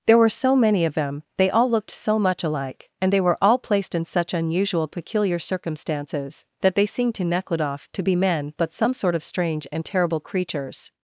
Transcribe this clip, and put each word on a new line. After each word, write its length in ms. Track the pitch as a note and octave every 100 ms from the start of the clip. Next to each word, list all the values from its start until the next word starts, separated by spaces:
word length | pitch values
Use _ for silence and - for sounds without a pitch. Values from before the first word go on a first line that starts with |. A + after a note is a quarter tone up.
| -
There 100 | A#3
were 120 | A3+
so 260 | - C4
many 280 | C4+ A3 G3+
of 120 | E3
them, 280 | D3+ C#3+ C#3+ - -
they 120 | F#3+
all 200 | A3 B3
looked 220 | A3+ -
so 260 | - - G#3+
much 260 | G3 F3+
alike, 460 | D#3+ D3+ C3+ - - _
and 140 | F#3+
they 80 | G3
were 160 | F3+ -
all 160 | G3+ B3+
placed 360 | - G3+ F#3+
in 120 | E3+
such 280 | E3+ F3+ E3+
unusual, 540 | E3+ E3 E3+ G3+ F3 D#3
peculiar 500 | - - G#3+ G3+ F3
circumstances, 1040 | - F#3 F3 D#3 - D3 D3 D3+ C#3 - - _
that 140 | F#3+
they 100 | F#3+
seemed 300 | G#3 - A#3+
to 80 | A3
Nekhludoff 640 | F3 E3+ - D#3+ D3 C#3 -
to 100 | -
be 120 | F3+
men 380 | F3+ F#3+ E3 C#3+ -
but 160 | E3
some 200 | - G3+
sort 220 | - F#3
of 80 | E3+
strange 440 | - - E3+ D#3 -
and 140 | D#3+
terrible 340 | - F#3+ F3 D#3+
creatures. 720 | - F#3 F3+ D3 C3+ B2 - _ _